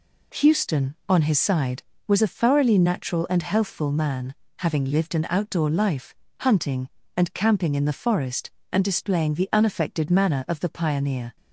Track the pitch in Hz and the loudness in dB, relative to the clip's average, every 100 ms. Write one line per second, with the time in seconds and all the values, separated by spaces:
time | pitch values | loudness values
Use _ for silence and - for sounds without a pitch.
0 | _ _ _ - 294 302 - 147 135 - | _ _ _ 2 2 2 0 -2 -2 -6
1 | - 180 156 147 - 170 131 127 _ - | 0 2 2 0 0 0 0 -4 _ -18
2 | - 202 220 - 240 294 254 202 175 180 | -2 0 0 0 2 4 4 4 4 0
3 | - 170 170 180 - 214 214 - 147 147 | -4 -4 0 -2 0 -2 -2 -4 -2 0
4 | 151 131 127 - - - 170 147 135 147 | -2 -4 -8 -12 -20 -4 -2 0 0 -2
5 | 160 160 156 185 208 175 151 165 214 135 | 0 -2 0 -2 -2 -2 0 0 0 -2
6 | - - - _ 269 202 143 131 127 - | -6 -20 -20 _ 0 0 0 -4 -6 -12
7 | - - 180 - 214 208 160 143 143 - | -10 -2 -2 0 0 0 0 0 -2 -2
8 | 240 202 131 - - - _ 190 190 180 | -2 0 -2 -6 -12 -20 _ -2 0 -2
9 | - 175 156 151 190 214 220 - 151 - | -2 0 0 -2 0 0 0 0 -4 -2
10 | 156 180 196 139 131 165 170 - 160 143 | 0 2 2 -2 -2 -4 -4 -2 -2 -2
11 | 143 131 117 _ _ | -2 -4 -8 _ _